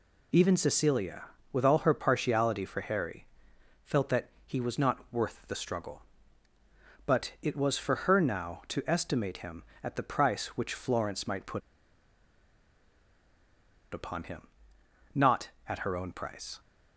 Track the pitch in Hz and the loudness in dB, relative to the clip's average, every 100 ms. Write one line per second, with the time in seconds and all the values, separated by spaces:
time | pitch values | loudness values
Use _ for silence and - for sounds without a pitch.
0 | _ _ _ 160 180 180 147 - 151 131 | _ _ _ 6 6 6 4 2 2 2
1 | 90 78 - - _ 131 131 135 165 147 | -2 -8 -16 -20 _ 2 4 6 4 2
2 | - 123 - 110 117 104 95 - - 107 | 2 2 2 2 2 0 -4 -6 -4 -4
3 | 85 - - - - - - _ - 147 | -4 -8 -20 -20 -20 -20 -20 _ -2 0
4 | 135 123 - - - 131 120 117 139 - | 2 -2 -2 -20 -6 -4 -2 0 0 0
5 | - 120 107 - - 101 - 87 82 71 | -6 -2 -2 -4 -10 -10 -6 -8 -8 -14
6 | - - _ _ _ _ _ _ - - | -18 -20 _ _ _ _ _ _ -20 -12
7 | - 123 - - 156 139 139 - - 135 | 0 0 0 -6 -6 0 0 0 -2 0
8 | - 196 147 95 87 85 - - - 165 | 4 4 4 0 -6 -10 -6 -4 -2 -2
9 | - 131 101 - 87 82 - - 127 - | 0 -2 -2 -6 -10 -12 -16 -10 -8 -8
10 | - - 139 104 - - 117 - - 120 | -6 2 2 2 -6 -6 -6 -6 -2 0
11 | 104 98 - 95 - 104 _ _ _ _ | 0 -4 -6 -6 -6 -10 _ _ _ _
12 | _ _ _ _ _ _ _ _ _ _ | _ _ _ _ _ _ _ _ _ _
13 | _ _ _ _ _ _ _ _ _ 87 | _ _ _ _ _ _ _ _ _ -10
14 | - 85 85 82 - _ - - _ _ | -6 -8 -8 -12 -14 _ -20 -20 _ _
15 | - 139 139 117 - - - 98 101 90 | -6 2 4 2 -4 -16 -8 -6 -4 -4
16 | 90 - - - - - _ _ _ | -6 -8 -10 -10 -14 -14 _ _ _